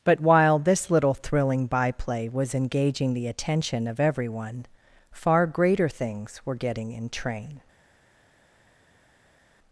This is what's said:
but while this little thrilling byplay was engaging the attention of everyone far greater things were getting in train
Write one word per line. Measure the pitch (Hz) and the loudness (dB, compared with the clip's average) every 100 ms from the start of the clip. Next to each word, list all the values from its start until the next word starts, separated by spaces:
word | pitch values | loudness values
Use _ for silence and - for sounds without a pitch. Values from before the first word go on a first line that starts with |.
but | - 165 | 2 4
while | 156 160 156 151 | 6 6 8 4
this | 156 190 - | 4 0 2
little | 165 143 | 2 2
thrilling | 131 - 147 135 131 123 | 0 0 0 2 0 0
byplay | 127 123 - - 117 113 | 0 -2 -2 -4 -4 -4
was | 127 135 | -2 -2
engaging | 135 131 143 143 135 131 | -2 -2 0 0 0 -2
the | 123 120 | -2 -4
attention | - - 156 - 123 117 | -6 -2 -2 -2 -4 -4
of | 117 | 0
everyone | 151 127 120 110 110 123 120 _ _ _ _ | 0 0 -6 -6 -10 -12 -14 _ _ _ _
far | - 170 165 | -4 2 2
greater | 170 151 175 202 160 | 2 2 2 4 0
things | - 120 104 107 - | -2 -6 -6 -12 -12
were | - | -10
getting | 123 123 113 113 | -4 -4 -4 -6
in | 117 117 | -8 -10
train | - 127 110 151 143 _ _ _ _ _ _ _ _ _ _ _ _ _ _ _ _ _ _ _ _ _ | -6 -6 -8 -12 -18 _ _ _ _ _ _ _ _ _ _ _ _ _ _ _ _ _ _ _ _ _